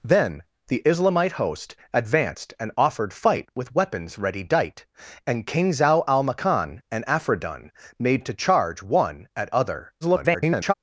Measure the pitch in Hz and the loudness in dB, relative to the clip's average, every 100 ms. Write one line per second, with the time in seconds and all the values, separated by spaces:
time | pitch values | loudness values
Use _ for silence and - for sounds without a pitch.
0 | 117 196 117 73 - _ - 123 151 170 | 4 4 4 -4 -16 _ -4 0 2 4
1 | 190 175 180 - 95 76 - - - 120 | 2 2 0 0 -4 -4 -12 -20 -2 -2
2 | 110 156 107 - - - 110 - 147 - | 2 0 0 -6 -16 -10 -6 2 0 0
3 | 104 - 120 123 - - 123 - 190 92 | -6 0 0 0 -4 -8 -2 -2 0 -4
4 | 85 - 98 95 92 160 90 - - - | -8 -4 -4 -4 0 0 0 -8 -20 -20
5 | - - - 120 113 160 185 143 147 160 | -20 -10 -4 -4 -2 0 0 2 4 4
6 | - 135 139 - 190 135 78 73 _ 113 | 4 2 0 -2 0 0 -2 -10 _ -8
7 | 120 156 - 101 80 67 71 _ - _ | -2 -2 0 -2 -2 -10 -16 _ -20 _
8 | 123 131 - 117 - 180 87 85 98 165 | 0 0 -2 -2 2 2 2 -6 -2 0
9 | 101 73 - - 104 123 127 73 - _ | 0 -4 -12 -10 -2 0 0 -4 -10 _
10 | 165 180 - 175 156 127 - 196 | 0 2 2 2 0 0 0 -2